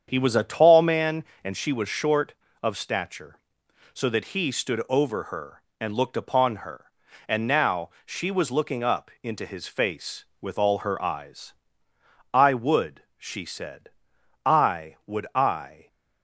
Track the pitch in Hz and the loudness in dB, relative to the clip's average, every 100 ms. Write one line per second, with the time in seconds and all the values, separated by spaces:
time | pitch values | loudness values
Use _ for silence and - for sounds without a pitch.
0 | _ 131 131 113 110 - 165 165 165 160 | _ 0 2 2 0 6 10 10 8 2
1 | 156 160 - - 98 98 151 123 104 - | 0 -4 -10 -12 -8 -6 -4 -2 -2 -2
2 | 151 147 143 _ _ _ 113 101 - 104 | 0 0 0 _ _ _ -4 -4 -4 -4
3 | 85 - 76 - _ _ _ _ - - | -4 -12 -18 -20 _ _ _ _ -20 -4
4 | 127 110 - 190 180 165 - 113 - 131 | -2 -2 -4 -4 -4 -4 -4 -4 0 0
5 | 143 104 80 85 71 - _ _ 110 110 | 0 -4 -6 -10 -12 -20 _ _ -6 -2
6 | 127 117 - 131 127 101 87 65 _ _ | -2 -4 -2 2 2 -2 -12 -16 _ _
7 | _ - - 110 117 147 127 90 82 _ | _ -20 -4 -2 0 2 2 0 -6 _
8 | - - 180 185 156 127 143 127 120 101 | -14 -8 -4 -2 0 -2 -2 -4 -2 -2
9 | _ _ 120 107 98 92 - - 107 82 | _ _ -10 -8 -8 -10 -10 -2 -2 -2
10 | - - _ _ 98 92 104 101 107 95 | -12 -14 _ _ -8 0 0 0 -4 -4
11 | 90 73 71 - - _ _ _ _ _ | -4 -4 -12 -20 -20 _ _ _ _ _
12 | _ _ _ 127 139 127 123 151 82 - | _ _ _ 4 6 4 2 2 0 -10
13 | _ _ - 101 85 - 78 67 - _ | _ _ -12 -10 -10 -10 -12 -12 -20 _
14 | _ _ _ _ 131 156 123 85 80 _ | _ _ _ _ 2 4 4 0 -12 _
15 | - 104 - 127 135 82 69 78 _ _ | -8 -6 -4 0 0 -2 -10 -20 _ _
16 | _ _ | _ _